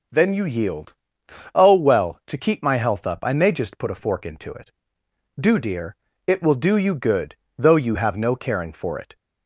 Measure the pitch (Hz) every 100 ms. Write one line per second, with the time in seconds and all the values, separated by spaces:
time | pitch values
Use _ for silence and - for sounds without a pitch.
0 | _ 139 185 196 190 117 101 76 80 _
1 | _ _ _ - - - 190 190 143 117
2 | 87 - - 143 - 214 143 127 117 101
3 | 95 85 - 143 190 151 110 - 110 92
4 | 110 92 82 80 - 73 - _ _ _
5 | _ _ _ - 190 214 107 90 85 -
6 | _ _ - 185 165 135 170 208 196 151
7 | 120 98 73 - _ - 139 165 120 104
8 | 110 95 117 123 - 98 82 - 90 73
9 | - - _ _